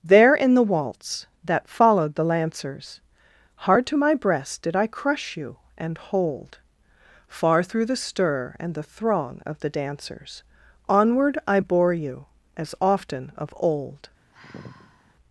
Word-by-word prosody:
There 210 - +9
in 270 -4 +4
the 250 - +6
waltz, 175 -9 -4 0.2
that - - -2
followed 195 -11 +4
the 160 - -1
lancers, 160 -4 -4 0.5
Hard 190 +7 +3
to 300 - -1
my 295 +2 +3
breast 180 - -2
did 165 +2 -4
I 205 +3 +2
crush 285 +6 -4
you - - -11 0.2
and 160 0 -7
hold; 170 - -4 0.7
Far 165 0 +2
through 225 +6 -2
the 260 +3 -2
stir 150 - -3
and 170 +1 -7
the 150 -1 -10
throng 210 -6 -3
of 150 0 -10
the 150 - -4
dancers 145 -1 -9 0.5
Onward 245 +9 +4
I 200 0 +4
bore 175 -2 +2
you 140 -4 -8 0.3
as 160 -2 -9
often 155 -8 -1
of 150 0 -9
old. 145 -3 -3
175 Hz, 140 wpm, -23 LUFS, 150-220 Hz, 0.7 s, There